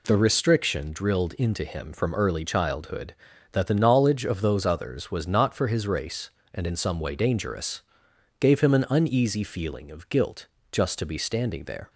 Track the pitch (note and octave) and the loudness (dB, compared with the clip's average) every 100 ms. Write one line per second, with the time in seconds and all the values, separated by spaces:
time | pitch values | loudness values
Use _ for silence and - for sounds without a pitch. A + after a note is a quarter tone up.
0 | - G#2 G#2+ - - E3 - - D2+ D#2 | 2 4 6 4 4 4 2 -4 -6 -4
1 | G2 F#2+ F2+ - A#2 G#2 D#2 - - F2 | 0 0 0 0 -2 0 -6 -8 -10 -4
2 | F2 G2+ G2+ E2 D#2+ G2+ D#2+ C#2+ - - | -4 0 0 0 -2 -2 0 -4 -6 -10
3 | - - - - _ G2+ F#2 G#2 A2+ C3 | -10 -16 -20 -20 _ -2 0 4 6 6
4 | C#3 C#3 - F#2+ G#2+ G2+ F#2+ E2+ - B1+ | 4 2 -2 0 2 2 0 -2 -4 -10
5 | - F2 D#2+ G2+ C3+ - B2 A2+ G#2 F2 | -6 -6 0 2 0 0 -2 -2 -2 -4
6 | D#2+ - - _ _ - E2+ F2 G2 E2+ | -4 -10 -12 _ _ -6 -4 -2 -2 -2
7 | D#2 D2 A#2+ A2 B1 G1+ - - _ _ | -4 0 0 0 -4 -8 -8 -10 _ _
8 | _ _ _ _ C3 C#3+ D3 C3+ C3+ C#3+ | _ _ _ _ 4 6 6 4 4 2
9 | D#3+ B2+ A#2+ G#2 G2+ F#2 D#2+ B1+ C#2+ D#2 | 4 2 0 -2 -4 -4 -6 -6 -12 -16
10 | - C#3 - - - _ _ - F#2 - | -2 0 0 -4 -20 _ _ -2 -2 -2
11 | D#2+ D#2 - A2+ A#2+ D#2+ D2+ G1+ - | -6 -6 -4 -2 -2 -4 -8 -12 -12